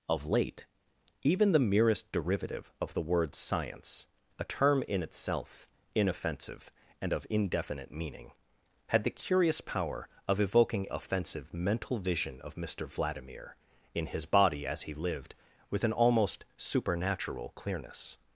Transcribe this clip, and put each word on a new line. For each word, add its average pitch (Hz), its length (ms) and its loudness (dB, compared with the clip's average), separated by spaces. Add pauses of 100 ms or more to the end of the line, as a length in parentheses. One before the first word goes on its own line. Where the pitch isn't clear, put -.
Of 78 160 0
late 95 400 -2 (580)
even 190 280 4
the 156 80 6
merest 110 520 4
derivative 85 600 -2 (100)
of 82 140 -4
the 87 60 0
word 82 340 0
science - 720 -4 (320)
(a - 60 -2
term 139 400 2
in 95 200 0
itself - 640 -4 (260)
inoffensive 82 800 -2 (300)
and 92 100 -2
of 80 180 -2
indefinite 87 640 -2
meaning) - 400 -8 (560)
had 113 160 2
the - 80 0
curious 180 480 2
power 76 480 -4 (180)
of 98 140 2
evoking 104 500 4
offensive 76 640 -4
mental 101 440 0
vision 85 420 -2
of 73 160 -10
Mister 82 300 -4
Vladimir, 71 720 -6 (360)
in 82 120 0
his 78 200 -4
body 82 400 6
as 73 180 -4
he 76 100 -6
lived, 76 420 -4 (340)
with 101 140 0
an 110 80 2
almost 117 540 4 (100)
supernatural 90 920 -2
clearness. - 680 -6 (200)